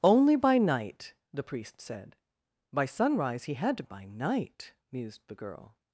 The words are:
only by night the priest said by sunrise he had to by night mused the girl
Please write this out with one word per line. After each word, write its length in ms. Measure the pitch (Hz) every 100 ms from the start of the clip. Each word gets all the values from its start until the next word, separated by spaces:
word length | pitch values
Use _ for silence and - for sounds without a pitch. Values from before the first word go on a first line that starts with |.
only 320 | 180 233 285
by 220 | 302 269 262
night 560 | 202 127 107 - - _ _
the 120 | 139
priest 360 | - 127 107 _
said 360 | - 107 107 _ _ _ _ _ _
by 140 | 139 135
sunrise 560 | - 254 269 131 120
he 100 | -
had 240 | 131 214 254
to 60 |
by 240 | - 98
night 680 | 98 104 143 269 147 _ - _ _
mused 360 | 127 113 - _
the 80 |
girl 400 | 101 104 87 110 _ _